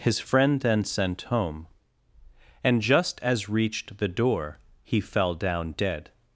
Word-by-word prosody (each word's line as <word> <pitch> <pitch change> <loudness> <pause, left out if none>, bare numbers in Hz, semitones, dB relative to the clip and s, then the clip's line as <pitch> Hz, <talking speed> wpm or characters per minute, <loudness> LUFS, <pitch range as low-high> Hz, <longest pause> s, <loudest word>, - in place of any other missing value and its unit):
His 115 -3 +2
friend 135 +1 +3
then 110 -4 +2
sent 95 -2 -2
home; 85 -9 -2 1.0
and 120 -2 +4
just 140 +11 +3
as 120 -5 0
reached 110 -1 -2
the 105 - +1
door 90 -6 -1 0.3
he 110 - 0
fell 95 -3 -1
down 85 -2 -3
dead. - - -3
105 Hz, 140 wpm, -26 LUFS, 90-120 Hz, 1.0 s, and